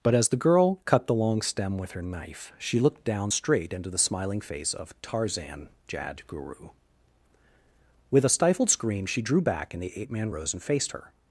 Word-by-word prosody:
But 120 +1 +5
as 115 -3 +5
the 130 - +1
girl 180 +7 +5
cut 135 -4 +3
the - - +3
long 110 -1 +1
stem 100 -2 -2
with 95 0 -8
her 90 - -9
knife 85 -3 -11
she 120 - -1
looked 150 +3 +2
down 105 -2 -3
straight 100 - +1
into 95 +1 -8
the 90 - -8
smiling 95 +4 +1
face 75 -6 -4
of - - -14
Tarzan 80 -10 -5 0.2
jad - - -8
guru. - - -12 1.4
With 135 +1 +6
a 135 - +4
stifled 180 - +5
scream 100 -4 0
she 110 +6 -2
drew 135 +11 +2
back 175 - -2
and 85 +1 -9
the 90 - -8
ape 105 - -9
man 110 -1 -4
rose 80 -5 -3
and 90 - -11
faced 140 +8 -1
her. - - -14
110 Hz, 200 wpm, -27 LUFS, 90-130 Hz, 1.4 s, With